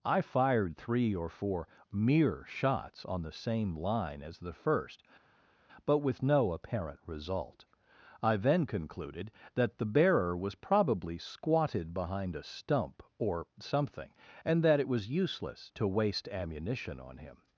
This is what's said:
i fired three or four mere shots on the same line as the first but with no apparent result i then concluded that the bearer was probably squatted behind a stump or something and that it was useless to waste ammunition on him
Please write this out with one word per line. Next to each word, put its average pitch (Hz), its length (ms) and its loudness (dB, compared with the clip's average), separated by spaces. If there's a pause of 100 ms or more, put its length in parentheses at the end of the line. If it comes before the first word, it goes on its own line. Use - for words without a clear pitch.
i 165 180 2
fired 123 560 2
three 117 380 2
or 82 140 -4
four 95 380 -4 (240)
mere 110 560 4
shots - 580 -2
on 92 160 -4
the 80 100 -6
same 110 440 -2
line 80 460 -2
as 76 180 -12
the 87 140 -8
first - 500 -2 (800)
but 147 140 4
with 139 240 0
no 131 300 4
apparent 82 540 -6
result 80 580 -6 (580)
i 110 140 4
then 139 300 2
concluded 82 640 -6 (240)
that 120 240 0
the 117 60 0
bearer 107 520 4
was 95 180 -4
probably 95 640 0
squatted 104 760 -2
behind 92 420 -4
a 71 80 -6
stump - 600 -4 (160)
or 87 280 -2 (120)
something 139 540 -4 (300)
and 165 220 2
that 151 160 6
it 123 80 0
was 113 200 0
useless 147 640 -4
to 110 120 0
waste 101 420 0
ammunition 82 720 -6
on 65 180 -14
him 65 240 -16 (140)